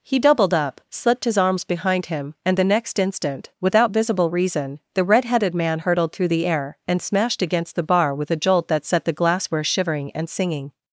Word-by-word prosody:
He 265 - 0
doubled 255 -9 +5
up, 145 -6 -1
slipped 240 +1 0
his 230 -3 0
arms 185 -1 +2
behind 185 +1 -1
him, 150 -3 -6
and 185 +1 +1
the 185 - +4
next 210 +5 0
instant, 185 -8 -3
without 215 +5 +4
visible 220 -6 +1
reason, 155 -6 -2 0.2
the 190 - +3
red 215 +7 +4
headed 235 -7 +1
man 165 -2 -1
hurtled 170 0 0
through 180 -2 -1
the 165 +1 0
air 150 -4 -2
and 180 0 0
smashed 210 +3 0
against 170 -1 -2
the 175 - -1
bar 165 -4 +2
with 150 +3 -6
a 165 - +1
jolt 175 +1 +2
that 155 -3 0
set 175 -2 0
the 165 - -1
glassware 170 -1 0
shivering 155 -5 -1
and 160 +1 -5
singing. 155 -7 -4
175 Hz, 210 wpm, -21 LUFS, 160-190 Hz, 0.2 s, doubled